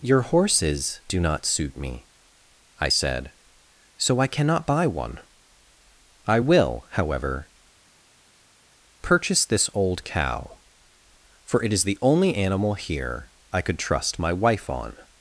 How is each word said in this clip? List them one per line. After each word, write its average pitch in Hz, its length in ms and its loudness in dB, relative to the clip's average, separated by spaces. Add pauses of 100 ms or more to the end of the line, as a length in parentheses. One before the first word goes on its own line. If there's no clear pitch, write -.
"Your 131 180 4
horses 101 840 2
do 92 120 0
not 80 260 2
suit 69 320 -2
me," 64 300 -10 (720)
I 71 100 0
said, 67 460 -2 (640)
"so 127 240 2
I 135 60 2
cannot 160 380 0
buy 156 220 0
one. 67 320 -6 (1040)
I 110 140 2
will, 117 540 2
however, 69 580 -4 (1500)
purchase - 440 0
this - 280 0
old 95 300 0
cow; - 540 -4 (880)
for - 180 2
it 107 80 0
is 101 140 2
the 101 160 0
only 160 340 4
animal 98 380 0
here 64 580 -6 (220)
I 92 80 0
could 85 180 -2
trust - 400 -2
my 85 140 0
wife 104 360 0
on. - 280 -8 (240)